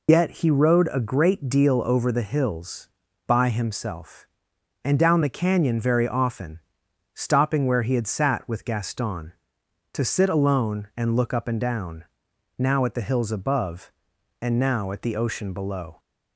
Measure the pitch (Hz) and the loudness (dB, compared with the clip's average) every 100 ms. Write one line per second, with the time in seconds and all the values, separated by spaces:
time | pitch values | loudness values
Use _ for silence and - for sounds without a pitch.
0 | - 160 165 - 165 139 156 175 175 135 | 6 4 2 0 2 4 4 4 2 -2
1 | 110 135 170 196 135 135 143 127 - 127 | -2 2 2 0 0 2 4 2 2 0
2 | 123 117 101 143 123 82 87 - - _ | 0 -2 -2 -2 -2 -4 -10 -16 -20 _
3 | _ _ - 120 123 113 117 - 117 85 | _ _ 2 4 4 2 -2 -4 -8 -8
4 | 85 - _ _ _ _ _ _ 143 143 | -14 -20 _ _ _ _ _ _ -2 2
5 | 165 170 147 - 180 185 143 117 117 120 | 4 4 2 0 0 2 2 0 0 2
6 | 117 127 127 - 82 82 _ _ _ _ | 0 0 -2 -4 -12 -12 _ _ _ _
7 | _ - - 139 147 151 131 123 113 127 | _ -16 0 2 4 2 2 2 2 0
8 | 110 - 147 120 - 110 - 110 95 - | -2 -2 0 0 -4 -6 -4 -4 -6 -4
9 | 117 87 80 _ _ _ _ _ _ - | -4 -4 -8 _ _ _ _ _ _ -4
10 | 127 - 190 160 143 139 110 104 104 - | -2 0 2 2 2 2 0 -4 -8 -4
11 | 117 117 120 123 120 113 123 117 87 82 | 0 0 0 -2 -2 -4 -2 -4 -6 -10
12 | - _ _ _ _ - 131 139 127 - | -16 _ _ _ _ -4 0 0 0 -2
13 | 98 127 107 107 113 139 92 87 - _ | -2 -2 -2 -4 -2 -2 -4 -8 -16 _
14 | _ _ _ _ 123 120 135 120 98 101 | _ _ _ _ -2 0 0 -2 -4 -4
15 | 120 101 117 - 101 92 98 95 82 80 | -4 -2 -2 -4 -8 -6 -6 -6 -10 -16
16 | _ _ _ | _ _ _